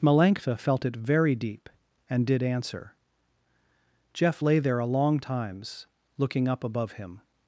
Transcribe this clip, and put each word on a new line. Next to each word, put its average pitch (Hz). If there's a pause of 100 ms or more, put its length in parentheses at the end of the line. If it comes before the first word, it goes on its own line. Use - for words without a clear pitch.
Melanctha 151
felt 131
it 123
very 143
deep 110 (400)
and 123
did 131
answer. 123 (1200)
Jeff 170
lay 151
there 131
a 120
long 139
times, 107 (300)
looking 131
up 127
above 117
him. 95 (260)